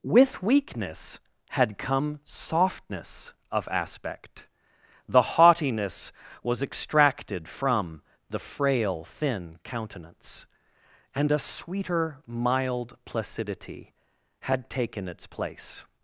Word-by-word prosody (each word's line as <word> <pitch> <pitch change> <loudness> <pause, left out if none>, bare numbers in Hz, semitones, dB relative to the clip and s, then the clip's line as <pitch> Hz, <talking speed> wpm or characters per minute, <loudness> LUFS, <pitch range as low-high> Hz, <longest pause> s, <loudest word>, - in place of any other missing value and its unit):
With 260 +3 +6
weakness 180 - 0 0.3
had 105 -2 +2
come 145 +2 -1
softness 185 - -2 0.2
of - - -1
aspect: - - -5 0.6
the - - +5
haughtiness 145 - +6 0.3
was 120 +2 -1
extracted 140 - +2
from 105 - -1 0.3
the - - -4
frail 115 - 0
thin 90 - -4
countenance, 105 -8 -8 0.7
and 145 +2 +2
a 150 - +5
sweeter 165 -3 -2
mild 125 +1 -1
placidity - - -6 0.5
had 130 -2 -1
taken 115 -6 -3
its 90 - -10
place. - - -6
130 Hz, 95 wpm, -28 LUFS, 110-150 Hz, 0.7 s, With